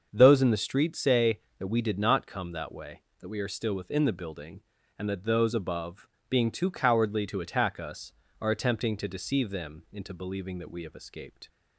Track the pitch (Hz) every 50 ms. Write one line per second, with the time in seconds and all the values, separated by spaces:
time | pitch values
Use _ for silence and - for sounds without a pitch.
0 | _ _ - 104 123 135 147 131 131 123 110 104 - - - 135 151 170 - -
1 | - 139 127 120 117 113 107 - _ _ _ _ 101 95 110 120 113 110 95 95
2 | 104 110 131 123 - - - 101 90 87 85 82 78 - - 80 78 73 78 -
3 | _ _ _ _ - 90 107 104 101 95 - - 117 110 98 95 90 _ - 147
4 | 151 127 95 87 90 80 78 73 73 80 90 98 _ _ _ _ _ _ _ -
5 | 104 104 101 90 95 110 113 113 117 113 113 110 90 92 85 85 82 85 87 -
6 | - _ _ _ _ _ 127 127 117 117 - - 180 190 180 - - 123 120 113
7 | 110 107 104 107 104 95 - 95 92 - - 123 117 98 - - 82 73 - -
8 | - - _ _ _ _ _ _ - 110 113 - - 127 117 - - 113 107 101
9 | - 98 95 90 - - 139 139 123 98 98 92 80 76 78 80 - _ - 101
10 | 98 - 92 82 92 92 95 98 90 95 92 90 82 76 82 87 82 78 - 78
11 | - - - 78 71 - _ _ - - _ _ _ _ _